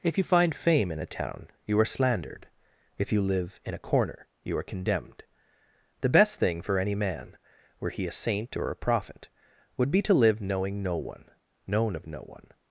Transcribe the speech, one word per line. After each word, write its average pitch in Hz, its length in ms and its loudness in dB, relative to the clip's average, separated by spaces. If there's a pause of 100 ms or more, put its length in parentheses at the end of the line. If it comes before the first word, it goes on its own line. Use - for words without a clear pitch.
If 170 140 0
you 190 60 2
find 175 320 4
fame 120 360 2
in 78 60 -4
a 78 80 -4
town, 53 440 -8 (180)
you 104 120 2
are 110 60 6
slandered. 110 640 -2 (500)
If - 160 -2
you 104 80 2
live 95 440 -2
in 92 100 -6
a - 100 -14
corner, 113 420 -2 (160)
you 82 140 -2
are 82 140 -6
condemned. 92 520 -4 (760)
The 127 80 0
best 175 300 4
thing 85 240 0
for 98 160 0
any 101 160 0
man, 92 420 -4 (420)
were 90 120 -4
he 92 160 -4
a 85 100 -4
saint 107 400 -2
or 73 140 -2
a - 100 -8
prophet, - 480 -4 (480)
would 131 140 0
be 196 100 4
to 196 140 4
live 110 260 6
knowing 98 400 -2
no 90 160 0
one, 58 320 -8 (380)
known 104 280 0
of - 120 -8
no 76 140 -8
one. - 300 -18 (180)